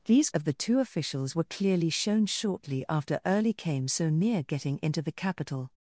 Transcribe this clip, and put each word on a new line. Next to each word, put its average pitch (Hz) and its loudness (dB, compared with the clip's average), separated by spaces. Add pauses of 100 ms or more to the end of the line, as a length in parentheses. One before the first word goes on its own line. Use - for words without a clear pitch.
These 269 6
of 151 0
the 151 0
two 247 0
officials 143 -4
were 165 0
clearly 180 2
shown 214 2
shortly 180 -2
after 151 0
Early 214 2
came 135 -2
so 165 0
near 175 2
getting 143 -2
into 156 -2
the 156 -4
capital. 139 -6 (200)